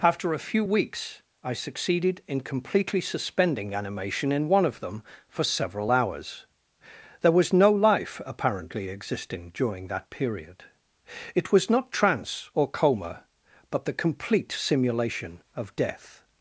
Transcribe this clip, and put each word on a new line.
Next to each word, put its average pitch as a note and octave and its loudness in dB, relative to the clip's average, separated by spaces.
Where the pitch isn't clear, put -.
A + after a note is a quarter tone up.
After E3+ 2
a D3+ -2
few - 0
weeks - -2
I C3 -4
succeeded F3 -2
in C3+ -4
completely F3 -2
suspending C3 -2
animation G2+ -4
in D3 0
one F#3+ 4
of C#3+ -2
them G#2 -8
for - -4
several G#2 -2
hours. G2 0
There E3 6
was F3 4
no G3 8
life G3+ 2
apparently G2 -2
existing F#2 -8
during F#2+ -4
that F#2+ -6
period. F#2 -6
It F3+ 0
was F#3+ 6
not B3+ 2
trance - 0
or C#3+ 2
coma, G2 0
but - -4
the D3+ -2
complete - 0
simulation A#2 -2
of A2 -8
death. - -6